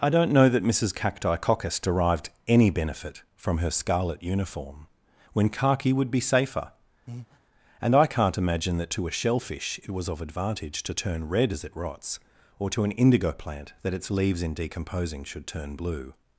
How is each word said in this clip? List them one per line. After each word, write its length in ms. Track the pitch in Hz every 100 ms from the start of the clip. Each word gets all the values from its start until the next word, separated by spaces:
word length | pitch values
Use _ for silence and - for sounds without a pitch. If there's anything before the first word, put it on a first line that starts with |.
I 60 | 143
don't 220 | 165 170
know 180 | 139 131
that 140 | 120
Missus 280 | 101 104 104
Cacti 460 | - 104 - 92 85
Coccus 420 | - 113 90 -
derived 520 | 95 90 87 82 - _ -
any 240 | 117 107
benefit 500 | 82 78 71 76 - _
from 240 | _ - 85
her 100 | 82
scarlet 540 | - - 90 92 76
uniform 640 | 85 98 92 80 69 71 76 _ _ _ _
when 160 | 110 104
khaki 440 | - 135 131 135
would 160 | 131 131
be 100 | 127
safer, 520 | - 127 135 - - _ _ _ - 120 120 _ _ _ _ _
and 140 | 110
I 100 | 135
can't 320 | 160 - 101 92
imagine 400 | 90 85 92 87
that 140 | 82
to 160 | - 85
a 40 |
shellfish 680 | - 117 123 - - - -
it 60 | -
was 180 | 95 87
of 140 | 78
advantage 600 | 78 87 98 107 78 -
to 100 | -
turn 360 | 82 104 82 78
red 220 | 95 123
as 140 | 80
it 100 | 76
rots 440 | 82 82 71 - - _ _ _ _
or 100 | 98
to 140 | -
an 80 | 104
indigo 400 | 101 131 120 87
plant 420 | - 85 73 73 _
that 140 | 95
its 160 | 92 -
leaves 320 | 98 98 90
in 100 | 85
decomposing 680 | 78 80 - 78 92 87 73
should 240 | 69 78 71
turn 280 | 80 71
blue. 380 | 71 87 76 65 - _